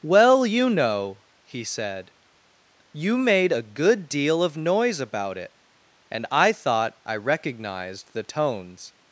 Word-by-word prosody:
"Well, 235 +10 +7
you 245 +3 +2
know," 100 - -1 0.2
he 125 -5 -11
said, 95 -3 -7 0.8
"you 195 +11 -2
made 195 -8 +4
a - - 0
good 150 - 0
deal 150 +4 +1
of 165 -3 -2
noise 195 +8 +1
about 100 -7 -6
it, - - -12 0.6
and - - -6
I - - +5
thought 110 0 -2
I 110 - -4
recognized 105 - -5
the 110 - -6
tones." 105 - -5
145 Hz, 140 wpm, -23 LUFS, -, 0.8 s, Well